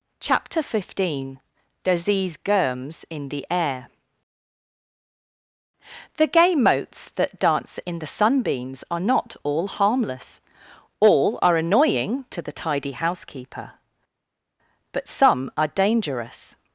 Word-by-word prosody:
CHAPTER 320 - 0
fifteen 160 - -4 0.4
DISEASE 185 -1 0
GERMS 150 -7 -1
IN 145 -3 -7
THE 145 0 -6
AIR 145 -8 -1 2.3
The 310 -1 +4
gay 345 +2 +5
motes 270 - +1
that - - -3
dance - - +1
in 175 -2 -5
the 155 - -8
sunbeams 145 - 0
are 170 0 -2
not 235 +3 0
all 150 +6 -1
harmless. 200 - -1 0.6
All - - +5
are 175 -2 +5
annoying 240 - +2
to 170 - -3
the 150 - -9
tidy 140 -3 -3
housekeeper; 155 -6 -5 1.2
but - - -4
some 130 +1 +4
are 155 0 +2
dangerous. 195 - -1
170 Hz, 110 wpm, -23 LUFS, 140-210 Hz, 2.3 s, gay